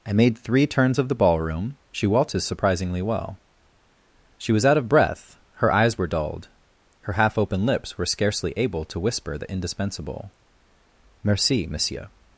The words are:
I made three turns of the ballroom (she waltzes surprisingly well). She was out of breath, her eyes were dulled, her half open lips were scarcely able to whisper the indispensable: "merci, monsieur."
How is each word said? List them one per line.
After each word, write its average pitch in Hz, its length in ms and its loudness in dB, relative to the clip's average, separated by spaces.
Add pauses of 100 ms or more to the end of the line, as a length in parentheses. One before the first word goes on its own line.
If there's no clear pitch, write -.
I 104 80 -4
made 113 240 4
three 131 280 2
turns 131 320 2
of 131 120 0
the 123 120 -2
ballroom 85 560 0 (140)
(she - 160 -2
waltzes 104 360 0
surprisingly 90 600 -2
well). 98 340 -4 (1000)
She - 160 -2
was 107 120 2
out 147 120 6
of 127 100 0
breath, 104 500 2 (180)
her 107 180 2
eyes 113 240 2
were 90 100 -2
dulled, 80 400 -4 (540)
her 104 120 -8
half 107 240 2
open 101 280 0
lips - 320 -2
were 87 80 -2
scarcely 101 500 -2
able 95 300 -2
to - 140 -8
whisper 82 380 -4
the - 140 -10
indispensable: 90 800 -6 (920)
"merci, 104 460 2
monsieur." 78 400 -6 (300)